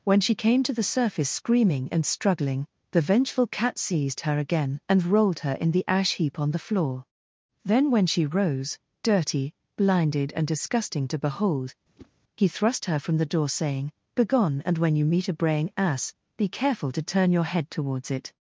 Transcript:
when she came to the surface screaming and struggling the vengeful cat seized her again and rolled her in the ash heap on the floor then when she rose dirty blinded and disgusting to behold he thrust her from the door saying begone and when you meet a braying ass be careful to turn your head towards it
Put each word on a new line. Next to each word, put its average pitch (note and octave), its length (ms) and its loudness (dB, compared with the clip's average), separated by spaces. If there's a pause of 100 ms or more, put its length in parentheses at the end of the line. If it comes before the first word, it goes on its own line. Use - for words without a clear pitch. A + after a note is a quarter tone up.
when G3+ 160 4
she G#3 140 0
came A#3+ 300 2
to B3+ 100 -2
the A3 100 -2
surface G#3 460 -2
screaming F3+ 600 0
and D#3+ 120 0
struggling C#3+ 640 -2 (240)
the E3+ 120 2
vengeful A#3 440 2
cat A#3+ 320 -4
seized C#3+ 440 -2
her D3 180 0
again C#3+ 400 -2 (100)
and F#3+ 160 4
rolled G3 340 2
her C#3 220 -2
in E3 100 2
the F3+ 160 0
ash F#3+ 280 0
heap D3+ 240 -2
on D3 120 0
the D#3+ 140 -6
floor C3+ 400 -2 (580)
then C4 280 2
when G#3 160 4
she D#3+ 180 0
rose D3 540 -2 (240)
dirty D#3 500 0 (240)
blinded D#3+ 580 2
and D#3 120 0
disgusting D#3 600 -4
to D3+ 100 -4
behold C#3 560 -2 (600)
he G3 100 4
thrust - 380 0
her D#3 160 0
from D#3+ 160 0
the D#3 120 0
door D#3 200 0
saying C#3+ 420 -4 (240)
begone G3 500 2
and F3 120 0
when E3 180 2
you D3+ 100 2
meet E3+ 220 2
a E3 60 -2
braying D#3 440 0
ass E3 380 -2 (220)
be G#3 100 0
careful G#3 460 -2
to D#3 100 -2
turn F#3 300 2
your E3+ 100 2
head D#3+ 260 -2
towards C3+ 400 -4
it C3 220 -6 (220)